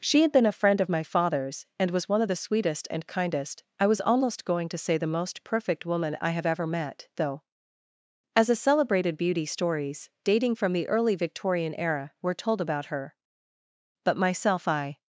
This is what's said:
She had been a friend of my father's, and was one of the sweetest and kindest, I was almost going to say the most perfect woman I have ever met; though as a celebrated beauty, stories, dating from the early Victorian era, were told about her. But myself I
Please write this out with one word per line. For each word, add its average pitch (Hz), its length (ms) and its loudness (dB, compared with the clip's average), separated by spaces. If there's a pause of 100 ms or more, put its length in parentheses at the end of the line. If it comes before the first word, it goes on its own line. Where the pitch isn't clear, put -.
She 302 200 4
had 311 80 4
been 247 160 6
a 208 40 4
friend 202 300 2
of 180 80 0
my 160 140 0
father's, 156 640 -2 (100)
and 185 140 0
was 175 180 -2
one 214 140 2
of 214 60 -2
the 185 80 0
sweetest 190 540 -2
and 160 160 -6
kindest, 156 580 -4 (140)
I 196 80 2
was 208 140 4
almost 254 460 0
going 170 240 -2
to 170 80 -8
say 165 180 0
the 160 100 -2
most 165 380 -4
perfect 214 420 -4
woman 170 360 -2
I 170 80 0
have 165 160 -2
ever 165 200 0
met; 160 500 -6
though 147 260 -4 (920)
as 226 140 4
a 233 80 2
celebrated 202 600 2
beauty, 170 280 -2
stories, 151 680 -4 (120)
dating 226 320 4
from 190 180 0
the 175 160 0
early 226 280 2
Victorian 170 580 -2
era, 147 380 -4 (100)
were 180 100 -2
told 220 280 -2
about 151 300 -2
her. 139 260 -8 (880)
But 175 120 2
myself 185 520 0
I 143 300 -4 (180)